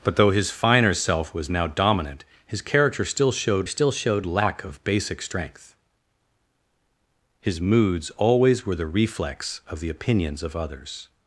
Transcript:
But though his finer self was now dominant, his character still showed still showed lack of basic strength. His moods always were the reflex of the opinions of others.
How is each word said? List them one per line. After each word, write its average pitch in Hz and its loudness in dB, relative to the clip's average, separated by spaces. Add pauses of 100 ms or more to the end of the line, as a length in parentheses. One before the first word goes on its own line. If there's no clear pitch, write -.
But 90 0
though 104 6
his 98 0
finer 117 4
self 80 -2
was 80 -6
now 87 -2
dominant, 80 0 (200)
his 104 -8
character 143 0
still 135 0
showed 98 -2
still 143 0
showed 104 -2
lack 98 -2
of - -16
basic - -2
strength. - -10 (1600)
His 87 -2
moods 92 2
always 123 4
were 95 -2
the 82 -4
reflex - -2
of 82 -8
the 82 -4
opinions 80 -2
of 82 -8
others. 71 -10 (180)